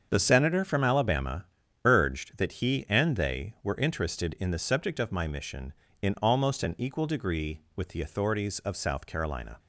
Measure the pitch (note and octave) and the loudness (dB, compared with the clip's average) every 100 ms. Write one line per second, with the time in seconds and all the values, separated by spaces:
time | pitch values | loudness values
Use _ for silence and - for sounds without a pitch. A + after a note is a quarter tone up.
0 | _ G2+ - B2+ D#3 F3+ F#3+ C#3+ B2+ C3+ | _ 0 6 6 6 0 0 0 2 2
1 | A#2 D2 C2+ D2+ - _ _ _ A#2+ A#2 | 2 0 -2 -6 -10 _ _ _ 6 6
2 | C#2 C2 - - F#2+ - B2 C3+ - G#2+ | 4 -2 -10 -2 -2 0 0 0 2 2
3 | D#3+ A2+ C#2+ B1+ F2+ - G2+ - D#3 - | 2 2 0 0 -6 -6 -4 0 -2 0
4 | E2 - E2+ D#2+ F#2 E2+ - C#3 G3 D3 | -4 -2 -4 -2 -2 -2 0 0 0 -4
5 | A#2 F2+ E2 C#2+ - C2+ C2 - _ _ | -2 -2 -2 -4 -8 -8 -10 -12 _ _
6 | G2 G2+ G#2+ B2+ C#3 C3 E2+ E2 C3 D#3 | -2 2 2 4 2 0 -4 -4 -6 -4
7 | D#3 D3 G2 D#2+ D#2 D#2 _ - F2+ - | -4 -2 -2 -2 -2 -6 _ -8 -6 -6
8 | D#2 - G#2 G#2 G2+ - G2+ F#2+ - C#2 | -4 -2 0 0 -2 -4 -6 -4 -4 -4
9 | - D#2+ D#2+ B1+ A1 - | -4 -4 -4 -4 -10 -16